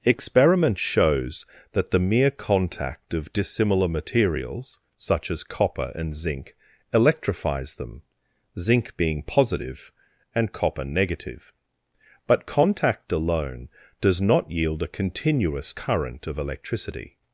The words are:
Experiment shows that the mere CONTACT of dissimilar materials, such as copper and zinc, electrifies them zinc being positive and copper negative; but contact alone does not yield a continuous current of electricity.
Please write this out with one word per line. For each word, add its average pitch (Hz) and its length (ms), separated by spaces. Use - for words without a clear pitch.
Experiment 139 760
shows 73 640
that - 180
the 92 80
mere 113 320
CONTACT - 800
of 78 200
dissimilar 98 540
materials, 82 920
such - 340
as 82 140
copper - 500
and 78 220
zinc, 76 400
electrifies 90 840
them 62 260
zinc 113 380
being 78 260
positive 67 680
and 113 200
copper 73 320
negative; 80 680
but 123 200
contact 147 680
alone 78 560
does 92 220
not 113 280
yield 80 320
a 82 60
continuous 95 840
current 71 520
of 73 120
electricity. - 800